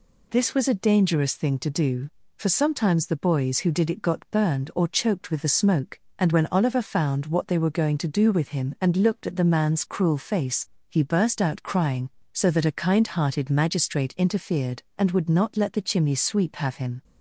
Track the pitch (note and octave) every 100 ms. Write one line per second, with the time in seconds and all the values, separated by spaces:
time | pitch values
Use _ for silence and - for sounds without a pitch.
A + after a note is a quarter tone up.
0 | _ _ _ C#4 B3 C4+ C4 G#3 A3 G#3
1 | F#3+ D#3 C#3 - D3 C3+ D3+ D3 C#3+ B2
2 | C#3+ - - _ G3 - D4+ D4 G#3 E3+
3 | - D#3 F#3 D#3 C3 B2+ F3 D#3 D#3+ -
4 | F3 D#3+ - G#3+ G3+ C3+ C3+ - F3 -
5 | A#3 F#3+ - D#3 D3+ - G3+ E3+ - -
6 | - - F3+ E3 D#3 F#3+ A#3+ B3+ - F#3+
7 | D3 C#3 D3 E3 - E3+ D#3+ D#3 D#3 D3
8 | D#3+ G3 A3 F#3+ C#3+ C#3 C3 - F#3 F3
9 | A3 A3 - F3 F3 D#3+ D3+ D#3+ - -
10 | F3+ D3 - G3+ C3 - - - _ E3
11 | C#3+ E3 A3+ - F3 D3 - F#3 D3+ B2+
12 | B2+ - - - F#3+ D#3+ D#3 - E3+ G3+
13 | A3+ E3+ C#3+ D3 C3+ C#3+ E3 F3 - D3+
14 | C3+ - F3+ F#3+ - E3 B2+ B2 _ -
15 | G3 F#3 E3 E3 G#3+ G#3+ G3+ A3 - F#3+
16 | D3+ C#3 - G#3 F3 - C3+ - B2+ B2
17 | _ _